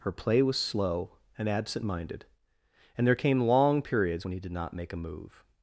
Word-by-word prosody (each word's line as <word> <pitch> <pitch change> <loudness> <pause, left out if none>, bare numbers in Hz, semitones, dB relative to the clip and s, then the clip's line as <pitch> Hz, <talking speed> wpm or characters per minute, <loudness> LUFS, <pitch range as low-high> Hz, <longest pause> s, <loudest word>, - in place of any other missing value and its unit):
Her - - -3
play 115 +4 +2
was 135 0 +2
slow 90 -8 -2 0.2
and 110 - -3
absent 110 +2 -3
minded, 85 -6 -6 0.7
and 120 +1 +2
there 125 - +7
came 135 0 +2
long 135 +4 +5
periods 95 -7 -1
when 95 - -6
he 95 - -7
did 90 -1 -11
not 85 -1 -6
make 85 -1 -9
a - - -7
move. 85 -1 -12
105 Hz, 205 wpm, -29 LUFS, 85-125 Hz, 0.7 s, there